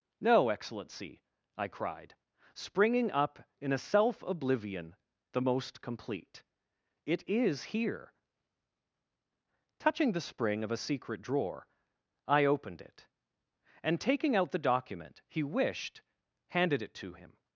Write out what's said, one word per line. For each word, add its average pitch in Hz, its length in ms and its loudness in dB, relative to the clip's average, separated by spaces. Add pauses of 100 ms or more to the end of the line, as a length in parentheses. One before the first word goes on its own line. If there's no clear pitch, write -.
(180)
'No, 202 300 6
Excellency,' 101 720 -6 (360)
I 101 100 -2
cried, 82 480 -8 (380)
springing 233 580 2
up - 360 0 (120)
in 143 120 -2
a 135 60 2
self 208 460 2
oblivion 107 720 -2 (360)
the 127 100 0
most 127 400 -2
complete, - 600 -8 (640)
'it 165 220 -2
is 196 380 0
here.' 190 480 -4 (1600)
Touching 302 360 2
the 170 140 -2
spring 107 360 0
of 104 80 -4
a 117 120 -2
secret 123 380 -4
drawer, 98 460 -2 (600)
I 143 180 4
opened 120 360 0
it, - 260 -20 (760)
and 165 180 0
taking 277 340 2
out 185 140 2
the 156 160 -4
document 113 600 -2
he 156 160 -2
wished, 147 580 -2 (460)
handed 170 340 2
it 101 140 -10
to 90 180 -10
him. 87 240 -20 (180)